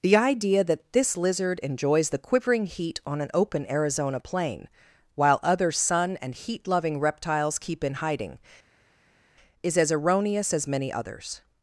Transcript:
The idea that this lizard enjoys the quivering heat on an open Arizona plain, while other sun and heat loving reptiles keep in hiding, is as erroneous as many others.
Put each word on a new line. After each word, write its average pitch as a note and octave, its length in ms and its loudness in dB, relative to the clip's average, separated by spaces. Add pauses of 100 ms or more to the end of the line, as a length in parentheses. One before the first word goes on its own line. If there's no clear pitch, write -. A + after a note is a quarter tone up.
The F#3+ 140 6
idea G#3+ 480 4
that E3+ 300 -2
this C4 220 2
lizard F#3 440 0
enjoys C#3+ 500 2
the D3 80 -2
quivering A#3+ 480 2
heat E3+ 400 -8
on C#3+ 160 -4
an C#3+ 140 -4
open D#3+ 340 0
Arizona C#3 500 0
plain, D#3 520 -6 (460)
while C#3+ 280 4
other F3 280 2
sun F3 500 0
and B2+ 120 -8
heat - 340 -10
loving D#3+ 340 0
reptiles D3+ 580 0
keep D#3+ 240 -6
in C#3 120 -2
hiding, C3+ 440 -6 (1200)
is E3+ 160 0
as D#3+ 140 4
erroneous G3 600 0
as D3+ 140 -2
many C3+ 260 -4
others. - 520 -10 (180)